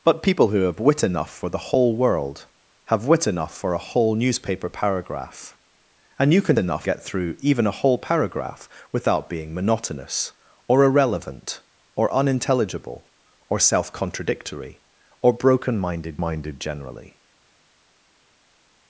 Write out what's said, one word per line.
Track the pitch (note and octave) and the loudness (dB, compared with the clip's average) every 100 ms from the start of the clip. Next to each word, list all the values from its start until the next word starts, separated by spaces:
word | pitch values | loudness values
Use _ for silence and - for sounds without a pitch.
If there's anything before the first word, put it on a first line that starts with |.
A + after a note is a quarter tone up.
But | E3 D#3 | 4 4
people | G3 F3 A2+ | 0 4 4
who | G2+ | 4
have | F#2 F2 | 0 4
wit | B2 D3 | 2 4
enough | G2+ F2 D2+ | 0 0 -4
for | - F2+ | -6 -6
the | F#2+ - | -6 0
whole | C3 B2 | 2 2
world, | A2+ B2+ F2 C#2 C#2 - _ _ _ | 2 2 2 -2 -8 -20 _ _ _
have | - A2 | -2 -2
wit | A#2+ D#3+ - | 2 2 2
enough | F2 D#2+ | -2 -6
for | - F#2+ | -6 -4
a | F2 | -4
whole | - B2 A2+ | -2 0 0
newspaper | A2 B2+ A#2 - F#2 F2 | 2 0 -2 -4 -6 -6
paragraph. | - G#2 F#2+ F2 C#2+ C#2 - - _ _ _ _ _ _ - | -4 -2 -2 -6 -10 -10 -16 -20 _ _ _ _ _ _ 0
And | C#3 | 4
you | F3+ | 4
can | G3 B2+ | 4 2
enough | F2+ D#2 | 2 -2
get | - - | -2 -4
through | - F#2+ F2 D#2 | -4 -4 -4 -2
even | C#3+ B2+ G#2+ | 2 2 2
a | - | 2
whole | C#3 B2 | 2 2
paragraph | - E3 G#2+ - B1+ - - - - | 0 0 0 -4 -8 -12 -20 -20 -6
without | B2 A#2 F2 - | -2 0 0 -2
being | E2+ D#2 | -8 -6
monotonous, | E2 G2 A2+ - C#2 C#2 - - _ _ _ - | -4 0 0 -2 -10 -8 -8 -8 _ _ _ 2
or | C3 | 4
irrelevant, | C#3 C3+ C3 F#2 - C2 - - _ _ _ | 6 4 2 0 -6 -12 -14 -14 _ _ _
or | - A2+ | -2 0
unintelligible, | B2 C#3 C3 - B2+ G2+ E2+ - B1 _ _ _ _ _ | 2 2 0 2 0 0 -4 -10 -16 _ _ _ _ _
or | G#2 | 0
self | - G2 F2 | 2 2 -2
contradictory, | - F#2 - F2 B2 - D2 C2+ D#2+ _ _ _ _ | -6 -6 -4 -4 -4 -6 -10 -12 -16 _ _ _ _
or | B2 | 2
broken | A2+ C3 B2+ - A2 | 4 4 4 2 0
minded | F#2 E2+ D#2+ D2+ | -2 -4 -6 -4
minded | E2 D#2+ D2+ C#2 | -2 -2 -6 -8
generally. | F2 D2 C2+ A1+ - _ _ _ _ _ _ _ _ _ _ _ _ _ _ _ _ _ | -8 -8 -10 -14 -18 _ _ _ _ _ _ _ _ _ _ _ _ _ _ _ _ _